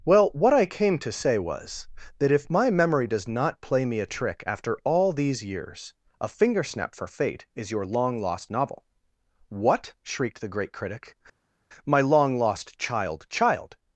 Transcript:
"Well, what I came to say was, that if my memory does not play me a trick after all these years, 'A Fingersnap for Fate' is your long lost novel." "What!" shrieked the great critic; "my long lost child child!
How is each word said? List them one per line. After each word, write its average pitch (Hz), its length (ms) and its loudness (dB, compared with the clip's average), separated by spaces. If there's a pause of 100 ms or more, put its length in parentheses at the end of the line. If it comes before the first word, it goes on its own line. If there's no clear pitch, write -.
"Well, 196 300 6
what 196 180 4
I 269 140 6
came 190 320 0
to 123 140 -6
say 120 260 0
was, - 500 -6 (300)
that 139 140 2
if 143 180 2
my 220 220 2
memory 165 340 2
does 104 220 -4
not 120 340 -2
play 131 240 0
me 117 140 -2
a 98 80 -4
trick - 400 -6
after 104 360 -4
all 175 300 2
these 139 300 -2
years, - 500 -10 (260)
'A - 80 -4
Fingersnap 196 680 0
for 98 100 -8
Fate' - 480 -6
is 110 160 -12
your 104 160 -4
long 120 340 -2
lost 92 300 -6
novel." 123 340 -4 (680)
"What!" 107 520 0
shrieked - 400 -6
the 110 80 -8
great 98 240 -6
critic; - 420 -12 (720)
"my 143 160 4
long 139 380 4
lost 107 400 -2
child 95 500 -4
child! - 460 -2 (200)